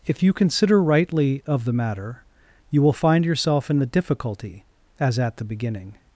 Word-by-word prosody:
If 165 +2 -3
you 190 +1 +5
consider 205 +2 +3
rightly 150 -4 +1
of 140 -6 -2
the 125 - -2
matter, 115 -1 -5 0.5
you 145 -1 +2
will 150 0 +5
find 165 +2 +3
yourself 155 -4 0
in 145 -1 +2
the 135 - +1
difficulty 115 - -5 0.3
as 130 -4 0
at 115 -3 -3
the - - -9
beginning. 105 -3 -8
140 Hz, 175 wpm, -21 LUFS, 115-160 Hz, 0.5 s, you